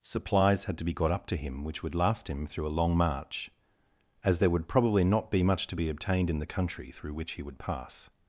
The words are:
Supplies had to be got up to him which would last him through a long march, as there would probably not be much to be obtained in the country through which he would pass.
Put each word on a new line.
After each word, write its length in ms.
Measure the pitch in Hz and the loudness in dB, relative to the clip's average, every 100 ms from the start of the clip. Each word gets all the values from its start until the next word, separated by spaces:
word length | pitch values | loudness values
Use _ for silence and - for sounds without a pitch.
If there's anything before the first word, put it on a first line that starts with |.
Supplies 600 | - 90 - 98 98 101 | -4 -6 0 4 4 4
had 120 | - 82 | 0 -2
to 40 | |
be 100 | 82 | -2
got 180 | 82 80 | 0 0
up 160 | 85 - | 0 -2
to 80 | |
him 280 | 73 69 65 | -4 -4 -6
which 200 | 78 78 | -6 -6
would 120 | 80 | -4
last 340 | 80 90 113 - | 0 0 0 -4
him 160 | 71 | -6
through 220 | 76 - 78 | -6 -4 -2
a 20 | |
long 280 | 78 85 85 | 2 4 4
march, 540 | 85 69 76 - - _ _ _ _ _ _ _ | 2 0 -6 -10 -10 _ _ _ _ _ _ _
as 160 | 101 85 | 0 4
there 100 | 95 | 4
would 180 | 85 82 | 2 2
probably 360 | 131 120 101 | 2 4 4
not 280 | 90 107 - | 4 2 2
be 120 | 95 | 2
much 240 | 90 92 - | 4 2 -2
to 80 | |
be 160 | 87 80 | -4 -4
obtained 400 | 73 - 92 87 | -4 -2 0 0
in 100 | 78 | -2
the 60 | 76 | -4
country 460 | - 90 - 64 | -2 -4 -4 -12
through 220 | - 78 | -12 -10
which 200 | 76 78 | -8 -8
he 80 | - | -8
would 160 | 69 65 | -12 -10
pass. 520 | - 71 64 - - _ | -8 -8 -8 -16 -16 _